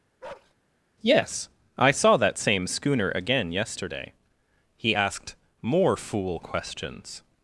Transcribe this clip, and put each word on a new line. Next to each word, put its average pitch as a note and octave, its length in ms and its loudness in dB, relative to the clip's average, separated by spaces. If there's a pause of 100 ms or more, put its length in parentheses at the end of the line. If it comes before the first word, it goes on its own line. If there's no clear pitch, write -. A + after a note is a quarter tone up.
(1000)
"Yes. - 480 2 (280)
I C3 160 6
saw G#3+ 240 6
that G#2 200 2
same F#2+ 300 0
schooner B2 440 0
again F#2 420 -2
yesterday. F2 640 -6 (600)
He A2 220 0
asked G2+ 400 -2 (260)
more C3+ 360 2
fool F#2 420 -4
questions." - 840 -10 (180)